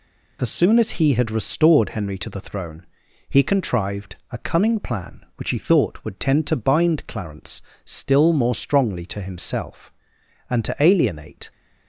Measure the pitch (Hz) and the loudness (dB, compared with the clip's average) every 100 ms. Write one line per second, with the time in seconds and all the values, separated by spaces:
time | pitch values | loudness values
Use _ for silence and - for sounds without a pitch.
0 | _ _ _ - 123 - 190 233 220 - | _ _ _ -6 -2 0 2 4 2 2
1 | 151 117 117 110 - - 156 151 107 113 | 2 2 0 0 -2 2 4 4 2 -4
2 | 101 95 110 95 - 101 87 80 - _ | -4 -6 -6 -10 -8 -8 -8 -12 -18 _
3 | _ _ _ 139 139 202 - 113 98 101 | _ _ _ 0 2 0 0 -2 -2 -6
4 | - - _ - - 170 214 226 - 104 | -10 -20 _ -10 -2 0 2 0 -2 -4
5 | 85 - - - - 117 - 160 107 - | -6 -14 -20 -10 -6 -6 2 2 2 -4
6 | 110 98 - 143 156 117 120 151 175 160 | -10 -4 0 0 0 -2 0 2 0 -2
7 | - 110 85 76 - - - - - - | -6 -8 -8 -10 -8 -8 -8 -18 -6 -6
8 | - 135 165 160 120 123 - 143 120 90 | 2 4 4 2 2 0 2 2 0 -4
9 | 87 104 95 87 - 120 80 - - _ | -6 -8 -6 -4 -2 0 -2 -6 -20 _
10 | _ _ _ _ _ 123 - - 151 196 | _ _ _ _ _ 0 0 2 4 4
11 | 117 78 76 - - _ _ _ | 0 -2 -12 -14 -16 _ _ _